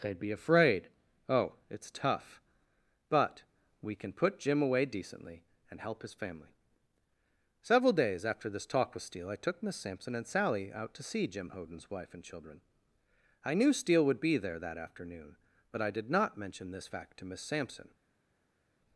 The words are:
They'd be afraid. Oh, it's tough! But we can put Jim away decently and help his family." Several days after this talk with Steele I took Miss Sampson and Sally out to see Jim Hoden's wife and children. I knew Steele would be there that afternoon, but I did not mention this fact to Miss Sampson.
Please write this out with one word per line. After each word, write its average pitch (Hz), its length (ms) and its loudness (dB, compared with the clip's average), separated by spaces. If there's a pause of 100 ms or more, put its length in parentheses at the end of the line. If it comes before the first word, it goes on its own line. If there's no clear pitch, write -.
They'd 101 180 -6
be 104 120 -4
afraid. 139 580 4 (400)
Oh, 117 240 4 (160)
it's - 220 -12
tough! - 500 -2 (680)
But 143 340 4 (380)
we 107 140 -4
can 98 180 -8
put 196 260 2
Jim 147 220 2
away 131 240 4
decently 90 580 -10 (260)
and - 100 -14
help 110 220 -8
his 107 140 -12
family." 80 400 -10 (1040)
Several 247 320 6
days 104 320 2
after 110 240 -2
this 104 160 -6
talk - 300 0
with 90 80 -8
Steele 90 260 -10
I 104 60 -4
took - 260 -6
Miss 208 160 -4
Sampson 104 380 -8
and 117 100 -6
Sally 120 480 0
out 110 220 -8
to - 80 -14
see 208 240 -2
Jim 90 240 -6
Hoden's 82 400 -12
wife 90 240 -8
and 87 80 -14
children. 78 380 -16 (840)
I 135 80 0
knew 254 200 6
Steele 165 320 6
would 139 140 4
be 160 180 2
there 92 220 -2
that 82 200 -6
afternoon, 82 560 -12 (360)
but 110 100 -4
I 104 100 0
did 107 180 -6
not 196 280 2
mention 95 340 -10
this 92 160 -10
fact - 340 -12
to 98 60 -12
Miss 92 160 -8
Sampson. - 480 -6 (1080)